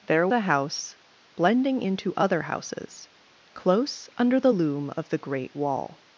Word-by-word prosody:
There 165 Hz, +3 st, +4 dB
a 245 Hz, -, +4 dB
house, 145 Hz, -6 st, -1 dB, 0.4 s
blending 250 Hz, +9 st, +3 dB
into 190 Hz, -3 st, -2 dB
other 185 Hz, -5 st, +2 dB
houses, -, -, -8 dB, 0.4 s
close 220 Hz, +10 st, 0 dB
under 245 Hz, +2 st, +4 dB
the 260 Hz, -1 st, +5 dB
loom 145 Hz, -7 st, -1 dB
of 160 Hz, 0 st, -7 dB
the 160 Hz, -, -1 dB
great 140 Hz, -2 st, -7 dB
Wall. 140 Hz, -3 st, -4 dB
180 Hz, 145 wpm, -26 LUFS, 145-240 Hz, 0.4 s, the